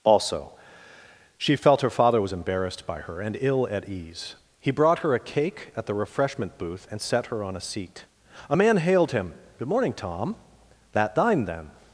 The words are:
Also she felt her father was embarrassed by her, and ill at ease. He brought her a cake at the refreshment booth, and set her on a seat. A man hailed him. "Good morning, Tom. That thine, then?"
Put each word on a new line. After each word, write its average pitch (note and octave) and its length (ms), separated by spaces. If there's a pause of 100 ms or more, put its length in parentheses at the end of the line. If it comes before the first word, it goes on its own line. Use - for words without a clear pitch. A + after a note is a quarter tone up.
Also F#2+ 500 (840)
she - 180
felt C#3 260
her B2+ 80
father A#2+ 320
was F#2+ 120
embarrassed F#2 520
by D#2+ 140
her, E2+ 200
and G#2 220
ill C3 300
at G2 180
ease. E2 460 (240)
He - 100
brought D3+ 300
her D3 160
a A2+ 40
cake - 560
at A2+ 120
the G#2 80
refreshment G#2 640
booth, F2+ 320
and G#2 100
set - 260
her G#2+ 160
on F#2+ 120
a G2+ 60
seat. - 440 (420)
A C#3+ 80
man G#3+ 220
hailed F3 360
him. F#2 220 (260)
"Good A#2+ 80
morning, G3 260
Tom. G#2 420 (580)
That G#2+ 260
thine, F3+ 280
then?" E2 280 (220)